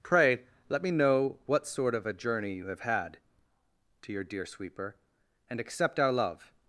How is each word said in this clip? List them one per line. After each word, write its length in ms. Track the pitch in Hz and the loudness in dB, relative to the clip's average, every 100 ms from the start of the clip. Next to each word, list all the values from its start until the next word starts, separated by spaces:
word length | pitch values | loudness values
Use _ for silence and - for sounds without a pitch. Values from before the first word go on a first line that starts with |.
Pray 380 | - 175 139 123 - _ _ | 4 4 6 2 -6 _ _
let 140 | 143 | -4
me 80 | 185 | 0
know 480 | 165 139 135 135 - | 4 4 4 2 -4
what 220 | - 147 - | -2 -2 0
sort 260 | - 127 | -2 0
of 140 | 113 104 | 0 -4
a 80 | |
journey 400 | 98 120 113 101 | -4 -2 -2 -4
you 140 | 95 95 | -6 -8
have 140 | 92 | -8
had 360 | 120 110 85 - _ _ _ _ _ _ _ _ | -2 -2 -4 -14 _ _ _ _ _ _ _ _
to 100 | - | -10
your 100 | 101 | -8
dear 240 | 92 98 90 | -6 -8 -8
sweeper, 500 | - 92 - 98 - _ _ _ _ _ | -10 -14 -10 -12 -12 _ _ _ _ _
and 100 | 117 | -10
accept 380 | 113 - 170 - | -8 -2 -2 2
our 140 | 139 | 2
love. 400 | 127 101 80 - _ | 2 0 -4 -20 _